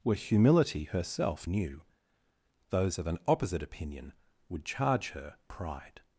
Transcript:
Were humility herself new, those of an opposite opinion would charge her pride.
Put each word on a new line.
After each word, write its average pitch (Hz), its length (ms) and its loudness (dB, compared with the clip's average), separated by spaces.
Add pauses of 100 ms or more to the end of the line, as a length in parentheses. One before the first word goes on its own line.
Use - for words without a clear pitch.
Were 110 120 4
humility 113 680 6
herself 90 640 -4
new, 82 340 -4 (880)
those 95 280 0
of 80 80 -4
an 82 200 -2
opposite 92 360 0
opinion 71 500 -10 (360)
would 78 180 -8
charge 135 460 -2
her 73 240 -12 (140)
pride. - 520 -10 (180)